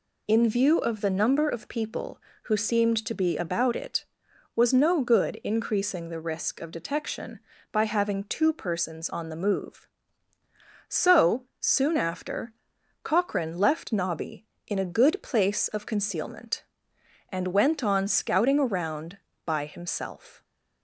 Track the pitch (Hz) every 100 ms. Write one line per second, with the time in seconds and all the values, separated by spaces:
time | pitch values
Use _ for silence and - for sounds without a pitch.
0 | _ _ - 220 233 233 277 330 240 214
1 | 202 190 226 277 302 226 - 233 220 -
2 | - - _ _ - 214 - 233 226 220
3 | - 175 180 165 170 185 247 233 - -
4 | _ _ _ _ _ - 233 254 302 349
5 | 240 226 160 196 196 226 220 208 196 175
6 | 170 165 160 156 - - 165 165 - 294
7 | - - - - _ - _ 214 220 214
8 | 202 196 202 - 320 302 185 170 - 160
9 | 160 170 160 160 196 175 - - _ _
10 | _ _ _ _ _ _ - - _ -
11 | 359 359 170 240 _ _ - - 277 311
12 | 165 175 - - 226 _ _ _ _ _
13 | - 320 349 185 160 170 208 320 - 202
14 | 185 160 110 - _ _ _ 196 185 175
15 | 277 302 - 233 196 208 - 208 - 208
16 | - 165 - - - - _ _ _ _
17 | _ _ _ 185 180 190 262 320 220 196
18 | 196 - - 180 247 285 254 190 160 156
19 | 165 190 _ _ - 156 147 - 175 -
20 | 120 82 - - _ _ _ _